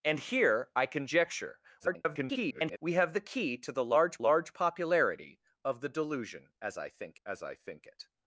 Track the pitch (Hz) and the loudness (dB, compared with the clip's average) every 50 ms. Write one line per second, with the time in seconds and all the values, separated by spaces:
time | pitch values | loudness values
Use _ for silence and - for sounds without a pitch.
0 | - 151 156 143 - - 247 262 214 135 107 113 127 _ _ 123 135 131 - 147 | 2 0 0 0 -2 -2 2 4 4 4 4 2 0 _ _ 0 0 0 0 -4
1 | 139 120 147 170 170 170 - - 98 67 - _ _ - - _ - - 180 165 | -4 2 4 2 4 2 -2 -8 -8 -10 -12 _ _ -20 -20 _ -2 -2 -2 0
2 | - 160 151 151 135 131 269 254 220 147 - - 160 156 170 - - 170 170 180 | -4 -4 -2 -2 -2 -2 -2 -2 -2 -2 -2 -2 -4 -4 -4 -4 -4 0 2 2
3 | 180 165 160 196 - - - 262 202 135 123 120 - - 123 135 123 117 117 151 | 2 2 0 -6 -6 -4 -4 -4 -2 -2 -4 -6 -8 -6 -2 -2 0 4 6 4
4 | 165 180 - - 117 127 156 165 170 - _ - 180 170 - - 175 160 175 165 | 4 4 0 0 4 4 4 4 2 -2 _ -2 -2 -2 0 -2 0 2 4 4
5 | 135 101 80 - 80 71 78 _ _ _ _ _ _ 135 127 120 135 143 - 160 | 4 2 0 -4 -10 -20 -20 _ _ _ _ _ _ -4 -4 -4 -6 -6 -4 -4
6 | 156 151 151 131 113 95 90 82 67 _ _ _ - 104 - 87 73 76 _ _ | -2 -2 -2 -4 -4 -6 -10 -16 -18 _ _ _ -10 -8 -6 -6 -10 -10 _ _
7 | 101 82 _ - _ 104 98 - 82 69 71 _ _ - 82 73 - - _ _ | -14 -14 _ -16 _ -10 -8 -8 -8 -10 -12 _ _ -14 -14 -14 -18 -20 _ _
8 | - _ _ _ _ | -20 _ _ _ _